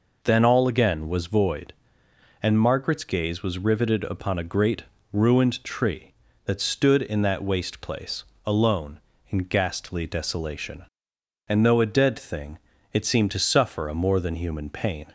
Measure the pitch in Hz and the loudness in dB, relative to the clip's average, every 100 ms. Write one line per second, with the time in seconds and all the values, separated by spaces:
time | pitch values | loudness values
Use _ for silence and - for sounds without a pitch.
0 | _ _ - 113 117 123 127 123 110 80 | _ _ 2 4 6 4 4 2 2 0
1 | 78 87 85 107 95 73 - - _ _ | -2 -4 0 0 2 -2 -10 -20 _ _
2 | _ _ _ _ 110 107 113 131 131 - | _ _ _ _ 2 4 4 2 0 -4
3 | - 92 82 85 95 90 104 110 113 110 | -4 -4 -2 -4 -6 -2 0 2 2 0
4 | - 95 104 90 85 98 107 113 - _ | -2 -6 -4 -4 -2 0 0 0 -10 _
5 | _ 101 113 127 127 117 - - 113 73 | _ 2 4 4 2 0 -10 -2 -2 -2
6 | - _ _ _ - 98 - - 139 139 | -12 _ _ _ -6 -4 -4 0 2 2
7 | 123 107 101 92 98 95 - - - 78 | 0 0 0 -2 -2 -2 -4 -12 -10 -10
8 | - - - _ - 104 113 98 73 76 | -10 -12 -14 _ -2 2 2 2 -4 -16
9 | _ _ _ 98 90 101 92 - - 90 | _ _ _ -4 0 0 0 -6 -8 -6
10 | 80 85 - 87 78 73 - 76 - _ | -4 -6 -6 -6 -6 -8 -12 -14 -18 _
11 | _ _ _ _ _ 107 117 117 110 135 | _ _ _ _ _ 2 4 4 4 2
12 | 135 110 - 78 73 78 _ _ _ 110 | 2 0 -10 -10 -10 -16 _ _ _ -4
13 | - 120 101 92 - 127 131 - 76 80 | 0 2 2 0 2 2 0 -4 -6 -2
14 | 92 95 87 82 87 78 73 - 107 78 | 2 2 0 -4 -4 -6 -8 -6 -6 -6
15 | 73 | -10